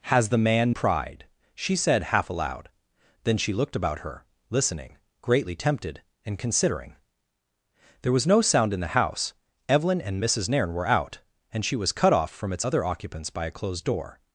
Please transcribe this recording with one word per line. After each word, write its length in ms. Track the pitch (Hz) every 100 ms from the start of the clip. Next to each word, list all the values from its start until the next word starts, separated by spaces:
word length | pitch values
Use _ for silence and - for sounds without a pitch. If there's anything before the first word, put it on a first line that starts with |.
"Has 240 | - 127 107
the 80 | 117
man 340 | 110 113 120
pride?" 560 | 120 107 80 - - - _ _
she 220 | - - 185
said, 280 | - 117
half 260 | 87 104 -
aloud. 400 | 90 71 65 - _ _ _ _ _
Then 120 | - 110
she 160 | -
looked 240 | 98 143 104
about 240 | 87 76
her, 240 | - 64 _ _ _
listening, 460 | 120 - 80 64 - _ _
greatly 360 | - 127 92 87
tempted, 460 | 147 147 85 71 _ _
and 140 | - 101
considering. 580 | 120 - 175 78 62 - _ _ _ _ _ _ _ _ _ _
There 120 | 127
was 140 | 127 135
no 120 | 214
sound 320 | 220 139 110
in 80 | 95
the 160 | 85 127
house; 380 | 80 - - _ _ _ -
Evelyn 320 | 143 170 185
and 220 | 101 95
Missus 260 | 117 - 92
Nairn 260 | 139 90
were 140 | 85 90
out, 320 | 113 71 - _ _ _
and 140 | 113 -
she 100 | 127
was 160 | 95
cut 220 | - 190
off 180 | 113 78
from 220 | - 101
its 120 | 90
other 220 | 127 147
occupants 460 | 87 92 - 82 80
by 160 | 87 82
a 40 |
closed 340 | - 101 87
door. 360 | - 95 - - _